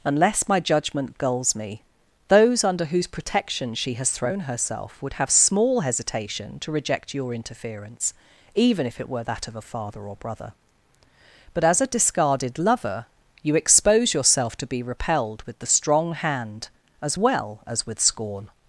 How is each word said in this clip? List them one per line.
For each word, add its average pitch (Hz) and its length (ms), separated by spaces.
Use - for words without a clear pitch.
Unless 156 460
my 196 100
judgment 147 600
gulls 127 360
me, 107 280
those 226 360
under 180 220
whose 175 200
protection - 720
she 127 180
has 127 160
thrown 190 320
herself 117 580
would 135 140
have 135 160
small 233 520
hesitation 113 800
to - 100
reject 147 420
your 127 220
interference, 113 800
even 208 320
if 117 120
it 127 100
were 123 140
that 117 240
of 113 80
a 110 60
father 107 380
or 101 160
brother; 107 380
but 160 100
as 170 180
a 262 60
discarded 139 720
lover, 156 480
you 151 120
expose 214 560
yourself 127 440
to - 100
be 123 160
repelled 120 640
with - 140
the 117 80
strong 160 460
hand, 120 560
as 147 200
well 180 500
as - 180
with 113 140
scorn. 104 480